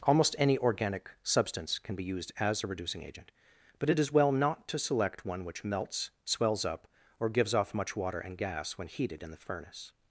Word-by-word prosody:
Almost 150 +2 +6
any 140 -1 +6
organic 105 -6 0
substance - - +2
can - - -7
be 95 - -5
used 90 -2 -5
as 105 0 +1
a - - -2
reducing 85 -3 -5
agent, - - -15 0.5
but 145 - -1
it 160 0 +5
is 145 -2 +3
well 145 -1 +7
not 145 +3 +1
to 155 - -2
select 105 -8 0
one 90 -1 -5
which 85 - -9
melts, 100 -2 -2 0.2
swells 110 -3 +2
up, - - -4 0.3
or 115 - +1
gives 115 0 +3
off 100 -3 +2
much 100 -2 -3
water 90 -2 -2
and 90 +2 -10
gas 90 -7 -4
when - - -8
heated 80 - -4
in 85 - -10
the 80 - -14
furnace. - - -10
105 Hz, 210 wpm, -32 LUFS, 95-135 Hz, 0.5 s, well